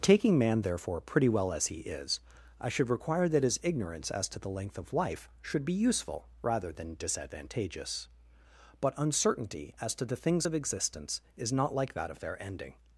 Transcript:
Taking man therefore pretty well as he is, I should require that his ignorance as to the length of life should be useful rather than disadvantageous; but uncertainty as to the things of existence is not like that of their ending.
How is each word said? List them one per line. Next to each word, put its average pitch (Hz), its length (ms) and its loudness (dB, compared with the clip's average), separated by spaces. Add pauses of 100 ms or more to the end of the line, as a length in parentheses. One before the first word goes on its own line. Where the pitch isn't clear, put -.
Taking 196 380 8
man 113 240 4
therefore 87 360 -2
pretty 135 300 4
well 95 240 2
as 76 140 -2
he 80 140 -8
is, 71 400 -6 (380)
I 123 100 -4
should 123 200 2
require 160 400 2
that 151 140 4
his 123 180 2
ignorance 90 480 -2
as 95 200 -2
to - 100 -8
the 98 100 -6
length 98 300 -6
of 85 140 -8
life 139 360 -2 (140)
should 147 200 -2
be 160 100 0
useful 208 540 0 (140)
rather 113 300 0
than 82 240 -8
disadvantageous; - 1120 -6 (720)
but 135 180 0
uncertainty 147 800 0
as 113 140 -4
to - 120 -2
the 117 120 -2
things 170 300 2
of 160 100 0
existence 95 640 -4 (160)
is 117 160 -4
not 135 240 2
like 135 200 -2
that 82 160 -4
of 80 100 -12
their 85 200 -6
ending. 92 340 -8 (240)